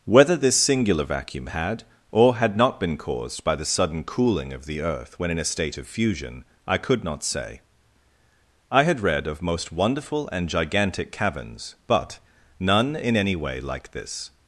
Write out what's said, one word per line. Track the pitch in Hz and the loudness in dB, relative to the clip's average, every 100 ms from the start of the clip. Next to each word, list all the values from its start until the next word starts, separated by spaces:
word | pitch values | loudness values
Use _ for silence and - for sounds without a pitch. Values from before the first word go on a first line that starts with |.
Whether | - 117 175 | 8 8 8
this | 170 131 | 6 4
singular | - - 131 107 80 | 4 2 2 2 2
vacuum | 69 69 69 69 71 | 0 -4 -6 -10 -8
had | 80 85 113 - _ _ | -4 -4 -6 -10 _ _
or | 107 123 113 | 6 6 6
had | 113 101 | 0 2
not | 127 - | 2 2
been | 87 76 | -4 -4
caused | - 64 60 - | -6 -6 -6 -4
by | - | -2
the | 76 | -2
sudden | 76 - 87 80 | -2 0 0 -2
cooling | 73 - 123 87 67 | -6 0 2 2 -4
of | 65 | -10
the | 69 76 | -8 -4
earth | 82 67 60 - | -4 -4 -8 -6
when | 87 | -4
in | 85 | -2
a | |
state | 78 - 78 - | -2 -4 -4 -6
of | |
fusion, | 67 - 113 82 62 64 - _ - | -10 -2 -2 -2 -8 -14 -18 _ -4
I | 95 | -2
could | - 123 | 0 0
not | 90 73 | 0 -6
say. | - 78 55 - _ _ _ _ _ _ _ _ _ _ _ | -6 -6 -8 -14 _ _ _ _ _ _ _ _ _ _ _
I | 127 | 2
had | 156 147 | 4 2
read | 98 73 71 | 2 2 -2
of | 76 | -4
most | 87 85 - | -2 -2 -4
wonderful | 80 104 139 - 151 147 | 0 2 0 -4 -6 -4
and | 90 87 | -4 -2
gigantic | 87 80 98 101 90 - | -2 0 0 0 -2 -8
caverns | - 104 73 57 57 - - - | -2 -4 -4 -12 -14 -16 -18 0
but, | 117 - - _ _ _ _ | 0 0 -16 _ _ _ _
none | 95 101 131 | 2 2 2
in | 151 120 113 | -2 0 0
any | 101 | 0
way | 90 71 65 | -2 -4 -6
like | 67 65 - | -8 -8 -10
this. | - - - - _ | -14 -12 -12 -14 _